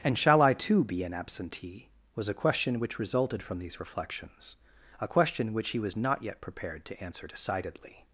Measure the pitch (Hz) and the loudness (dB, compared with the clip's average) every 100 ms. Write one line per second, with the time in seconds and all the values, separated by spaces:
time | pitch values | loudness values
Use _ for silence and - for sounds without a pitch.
0 | 147 117 156 156 139 - - 208 110 90 | 2 4 6 8 8 6 4 4 4 -2
1 | 90 87 90 - 87 - 90 98 - _ | -4 -6 -8 -8 -8 -8 -12 -14 -20 _
2 | _ - 104 98 160 - - 120 113 - | _ -4 -4 2 2 2 0 0 -2 -4
3 | 101 127 131 104 - 90 87 - 87 - | -2 0 0 -2 -6 -8 -8 -10 -8 -8
4 | 85 - 85 _ - - _ _ - - | -6 -10 -12 _ -14 -14 _ _ -20 -8
5 | 110 170 160 - 110 110 107 120 104 107 | 2 4 4 0 -2 -2 -2 -2 -2 -2
6 | 127 139 110 - - - 90 78 - 98 | 0 -2 -4 -10 -12 -8 -10 -10 -12 -10
7 | 90 - - - - 95 90 - - - | -10 -10 -12 -8 -4 -4 -4 -12 -20 -20
8 | _ | _